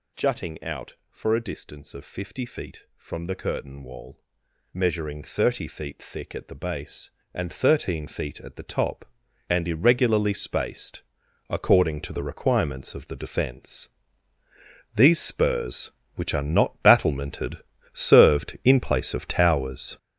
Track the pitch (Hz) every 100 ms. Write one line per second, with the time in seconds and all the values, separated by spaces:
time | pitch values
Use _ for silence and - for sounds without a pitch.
0 | _ - 139 127 85 78 80 71 - -
1 | _ - 110 113 113 80 - 73 71 -
2 | - - 98 - 123 - 73 - _ _
3 | - 82 85 92 95 73 69 69 64 62
4 | 62 - _ _ _ _ _ 92 90 80
5 | 76 73 71 - 113 - 78 - 76 -
6 | - 80 71 67 - 69 90 78 73 -
7 | - _ _ - 90 - 131 151 - 82
8 | 73 - 76 - 67 - - - 107 -
9 | - _ _ _ _ 87 85 82 104 123
10 | 120 107 104 101 - 80 64 - - -
11 | _ _ _ _ _ - - 95 85 76
12 | - 78 71 - 131 120 78 67 - 76
13 | - 67 65 - 69 64 - - - _
14 | _ _ _ _ _ _ - - _ -
15 | 143 165 - - 73 62 62 - - _
16 | _ - 85 78 71 85 127 _ 104 117
17 | - 69 69 - 65 78 _ _ _ -
18 | - 131 90 73 - - 120 135 - 65
19 | - 65 - - 87 76 65 65 - -
20 | _